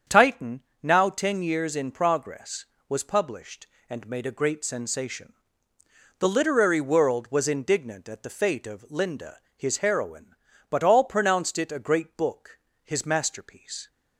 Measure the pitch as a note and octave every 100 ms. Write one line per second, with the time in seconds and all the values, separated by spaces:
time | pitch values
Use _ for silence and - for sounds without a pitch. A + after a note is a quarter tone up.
0 | _ G3 C4 - A#2 B2+ _ _ D3 F3
1 | G3 F#3+ G3 G3+ E3+ D#3+ D#3+ D3 C3+ -
2 | E3+ D#3+ G2+ - - - - _ _ C#3
3 | - G#3 D#3 G2+ - - - _ _ A#2+
4 | A2 B2 B2 A2+ D3 D3+ - B2 A#2+ -
5 | C3 - - _ _ _ _ _ _ _
6 | _ _ F#3+ G#3 D#4 C4 G3+ E3 C3+ D#3+
7 | C#3+ A#2+ A#2 C#3+ C#3 C#3+ B2+ F#3+ B2 G2+
8 | G#2+ G#2+ A#2+ - G#3 B2+ A2 G#2 A#2 D3+
9 | F#3+ C#3+ D#2 - _ _ C3+ - G3+ F#3+
10 | F#2 D#2 - _ _ _ _ C#3 E3 A#3
11 | C4 G#3 G3 F#3 E3 E3+ D#3+ D3 B2 D#3+
12 | D#3+ - D3+ - - - _ _ _ D3+
13 | D3+ D#3+ C#3+ - - - - - - _
14 | _